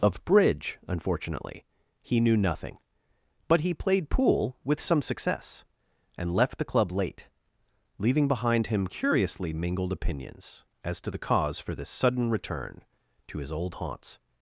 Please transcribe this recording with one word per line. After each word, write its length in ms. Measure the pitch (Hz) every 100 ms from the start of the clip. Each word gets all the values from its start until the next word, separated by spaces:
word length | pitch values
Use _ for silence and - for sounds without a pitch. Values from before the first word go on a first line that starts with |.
Of 240 | 101 -
bridge, 540 | - 202 180 73 - - -
unfortunately, 760 | 87 - 82 - 78 - - _ _ _ _
he 180 | - 120
knew 160 | 117
nothing, 440 | 113 95 80 - - _ _ _ _ _ _ _
but 140 | 165
he 140 | 175
played 340 | 165 - 190 160
pool 480 | - 254 71 110 -
with 160 | 131 147
some 200 | - 156
success, 640 | - 120 - - - - _ _ _ _ _ -
and 160 | 87
left 240 | 90 127 -
the 80 |
club 260 | - 123 95
late, 380 | 92 92 - - _ _ _ _ _ _ -
leaving 280 | 107 139 143
behind 400 | 120 117 117 107
him 200 | 107
curiously 680 | 95 - 277 151 92 - 87
mingled 380 | 80 87 92 92
opinions 720 | 85 87 71 60 - - - _ _
as 160 | - 92
to 100 | -
the 80 | 85
cause 400 | - 113 76 76
for 160 | -
this 140 | 76 71
sudden 420 | - 127 127 117
return 540 | 113 - 73 53 50 _ _ _ _ -
to 120 | 78
his 120 | 69
old 240 | 78 90
haunts. 440 | - 80 60 - - _ _